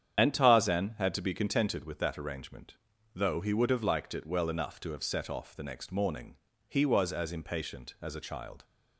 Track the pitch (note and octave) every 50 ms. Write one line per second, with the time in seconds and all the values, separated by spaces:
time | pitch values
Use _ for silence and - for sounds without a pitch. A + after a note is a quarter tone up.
0 | _ _ _ - A2 C#3+ C#3 - C#3 B2 A#2 A2+ G#2 G2+ F2 E2+ F#2+ G#2+ A2+ -
1 | G2+ F#2+ F2+ - F2+ F#2+ F2 - G#2 G2+ - B2 A2 G2 - D2+ C#2 D#2 D2 -
2 | F#2+ D2+ - - C#2+ D2 C#2 C2+ C2+ - - A1 - - - _ _ _ _ _
3 | _ _ _ F2+ G2+ F#2 D2+ E2+ F#2 G#2 G#2 G#2+ A#2+ A#2+ C3 A#2+ A2 F#2+ E2 D#2
4 | - - - C#2+ - D#2 F2 F2+ E2+ E2 E2 E2 D2+ - - - - E2+ D2+ C#2+
5 | - - - E2+ D2+ - D2 B1+ - - - - D2 C#2+ C2 - - - F#2 G2
6 | G2+ F#2 D#2 - A#1 G#1+ - _ _ _ _ _ _ _ - C3+ D3 C#3 A#2+ G2+
7 | F#2+ E2+ D#2 D#2+ E2+ D#2+ E2+ E2 - - F2 E2 D#2+ - - C2+ A#1 A#1+ - _
8 | - E2 D2 D2+ - - - B1+ A1+ A1 G#1 - - _ _ _ _ _ _